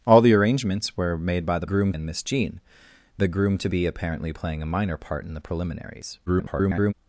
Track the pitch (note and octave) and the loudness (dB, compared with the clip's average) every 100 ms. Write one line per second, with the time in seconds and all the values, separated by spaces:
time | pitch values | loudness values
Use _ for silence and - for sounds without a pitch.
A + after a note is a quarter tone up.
0 | - A2+ A#2 G#2+ G#2 C3+ G#2 G2 - - | 8 8 8 6 4 2 0 -2 -4 -4
1 | F2 E2 F2 F2+ E2+ E2+ E2+ G2 G2 D#2+ | -2 -2 -2 -2 0 -4 0 0 0 -2
2 | D#2+ - - C3+ G2 F#2 _ - - - | -6 -8 -4 -2 -2 -6 _ -20 -20 -20
3 | _ - G2 F2+ G2+ G2 G2 F2+ F2 - | _ -2 0 2 2 2 0 0 -2 -2
4 | E2+ D#2 D#2+ D#2 E2+ D#2 D#2 F2 G2+ D#2 | -6 -4 -6 -6 -6 -4 -2 -2 -2 -4
5 | - D2+ E2+ D#2 - E2+ F2 - - - | -6 -8 -6 -12 -6 -4 -4 -6 -12 -16
6 | - - - F2+ - - F#2+ F2+ G#2 G2+ | -16 -12 0 0 0 -2 0 2 0 0